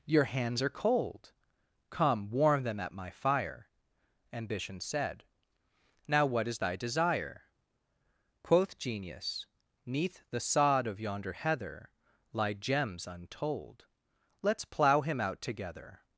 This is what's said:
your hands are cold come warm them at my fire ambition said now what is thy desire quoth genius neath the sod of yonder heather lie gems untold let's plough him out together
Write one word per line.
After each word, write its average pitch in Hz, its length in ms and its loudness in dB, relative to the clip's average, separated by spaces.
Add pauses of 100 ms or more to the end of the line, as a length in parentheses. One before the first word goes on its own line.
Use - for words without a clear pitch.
your 147 160 6
hands 120 400 -2
are 139 60 0
cold 170 640 0 (600)
come 113 400 2
warm 139 320 4
them 110 160 -2
at 92 120 -4
my 92 200 -8
fire 104 580 -2 (640)
ambition 104 480 -6
said 120 440 -4 (840)
now 147 160 4
what 117 240 2
is 120 120 -4
thy 92 180 0
desire 120 680 0 (1000)
quoth 185 360 4
genius 98 680 -8 (380)
neath 147 360 -2 (100)
the 120 80 -2
sod 139 480 4
of 101 140 -4
yonder 101 320 -4
heather 110 580 -4 (400)
lie 107 220 0
gems 104 560 -2
untold 90 800 -8 (540)
let's 208 240 0
plough 147 360 6
him 139 180 -2
out 98 220 -2
together 92 640 -8 (140)